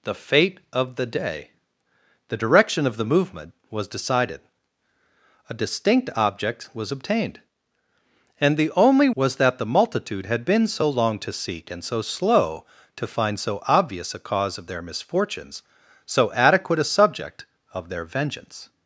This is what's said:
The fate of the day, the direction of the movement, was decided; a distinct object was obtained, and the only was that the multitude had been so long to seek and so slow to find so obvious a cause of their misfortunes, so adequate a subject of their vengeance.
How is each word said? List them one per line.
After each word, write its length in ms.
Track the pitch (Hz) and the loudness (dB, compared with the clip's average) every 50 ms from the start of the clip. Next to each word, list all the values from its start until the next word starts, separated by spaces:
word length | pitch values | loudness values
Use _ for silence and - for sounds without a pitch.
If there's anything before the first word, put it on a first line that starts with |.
| _ | _
The 120 | 117 101 | -8 -10
fate 440 | - - - 139 147 170 196 - - _ _ | -10 -4 2 4 4 4 2 -2 -10 _ _
of 240 | - 127 131 127 123 | -2 -2 -2 -2 -4
the 80 | 135 127 | -6 -6
day, 460 | 117 - - - - 78 76 64 _ _ _ _ _ _ _ _ _ _ _ _ _ _ _ _ _ | -4 -4 -4 -4 -4 -6 -8 -12 _ _ _ _ _ _ _ _ _ _ _ _ _ _ _ _ _
the 80 | 120 104 | -6 -4
direction 480 | 113 113 143 190 220 - - 165 143 | 0 4 4 4 4 4 -2 -2 -2
of 100 | 131 107 | -2 -2
the 80 | 113 110 | -2 -2
movement, 480 | 110 147 185 185 - - 80 76 85 _ _ _ _ | 2 2 0 0 -2 -8 -14 -14 -14 _ _ _ _
was 160 | 113 107 101 | -6 -6 -6
decided; 540 | - - 101 - - 131 123 123 101 80 - _ _ _ _ _ _ _ _ _ _ _ _ _ _ _ _ _ _ _ _ _ _ | -6 -8 -10 -4 -2 0 0 0 -2 -4 -14 _ _ _ _ _ _ _ _ _ _ _ _ _ _ _ _ _ _ _ _ _ _
a 40 | 117 | -6
distinct 540 | 110 110 - - - _ 190 233 262 247 - - | -6 -4 -4 -4 0 _ 4 4 4 2 0 0
object 540 | 113 107 104 98 - 101 107 120 - - - | 2 2 2 0 0 -4 -4 -4 -6 -14 -14
was 180 | _ 113 110 101 | _ -8 -6 -6
obtained, 520 | 139 131 - - 208 233 185 98 80 - _ _ _ _ _ _ _ _ _ _ _ _ _ _ _ _ _ _ _ _ | -8 -8 -4 -4 -2 -2 -2 -6 -8 -14 _ _ _ _ _ _ _ _ _ _ _ _ _ _ _ _ _ _ _ _
and 160 | 147 143 151 | 2 2 4
the 140 | 151 156 160 - | 2 0 0 4
only 340 | 175 202 262 269 269 285 269 233 | 6 6 6 8 6 4 4 2
was 220 | 135 135 131 - | 2 0 0 2
that 200 | - 135 127 127 - | 4 2 2 2 2
the 140 | 120 107 | -4 2
multitude 540 | 127 180 233 233 - 113 - - 107 95 92 | 4 4 2 4 0 -6 -4 -4 -8 -8 -2
had 180 | 92 117 117 120 | -2 -4 -2 2
been 220 | - 196 226 226 | 2 2 2 2
so 240 | 196 - - 151 151 | 0 0 0 0 0
long 300 | 139 123 113 113 107 101 | 2 2 2 0 0 -2
to 120 | - 113 | -6 -8
seek 380 | 95 - - - 87 80 - - | -8 -8 -8 -8 -8 -8 -10 -12
and 140 | 87 87 - | -12 -10 -8
so 180 | - 123 113 | -6 -6 -4
slow 640 | 107 - - - 180 208 240 196 104 80 80 76 _ _ _ _ _ _ _ | -4 -6 -6 -2 0 4 4 4 2 2 -4 -10 _ _ _ _ _ _ _
to 100 | - 123 | -10 -10
find 320 | 110 - - 110 107 104 98 | -6 -2 -2 0 0 -2 -4
so 240 | - 113 101 101 - - | -4 -6 -6 -4 0 2
obvious 440 | 143 185 185 131 101 87 85 - | 2 2 2 0 -6 -10 -8 -10
a 60 | - 95 | -10 -12
cause 400 | _ - 107 98 98 98 - - | _ -4 -2 0 0 -2 -4 -8
of 80 | 87 | -12
their 160 | 87 92 87 | -10 -10 -10
misfortunes, 800 | 85 85 78 - - _ - 180 202 196 - - 69 69 73 - _ _ _ _ _ _ _ _ _ | -10 -10 -12 -12 -12 _ -2 -2 -2 -2 -6 -12 -12 -14 -18 -18 _ _ _ _ _ _ _ _ _
so 280 | - - 139 120 104 | -2 0 0 0 2
adequate 480 | 76 117 123 139 180 185 190 - 170 156 | 2 4 4 6 6 4 2 0 0 0
a 120 | 147 - | 0 0
subject 520 | - - 208 196 131 - 76 71 _ - - _ _ _ _ _ | 4 4 4 4 2 -6 -12 -12 _ -18 -20 _ _ _ _ _
of 160 | - 92 85 85 | -12 -12 -10 -8
their 140 | 90 85 | -10 -10
vengeance. 680 | 82 85 - 131 147 143 - - - _ - - - _ _ _ _ | -10 -6 -4 -4 -4 -4 -6 -10 -16 _ -20 -20 -20 _ _ _ _